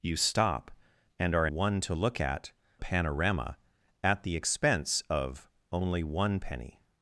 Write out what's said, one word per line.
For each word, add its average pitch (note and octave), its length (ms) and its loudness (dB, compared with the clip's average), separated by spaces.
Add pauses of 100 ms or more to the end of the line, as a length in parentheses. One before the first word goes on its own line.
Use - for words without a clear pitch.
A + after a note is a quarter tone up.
You E2 140 0
stop, E2 560 2 (480)
and F2 160 4
are E2 100 6
one F#2+ 380 2
to F2+ 120 -2
look G#2 260 0
at C#2 300 -2 (240)
"panorama" D#2+ 800 0 (460)
at G2 200 2
the E2+ 140 -2
expense - 760 0
of C2 400 -2 (220)
"only F2 320 0
one F#2+ 360 -2
penny." - 440 -10 (200)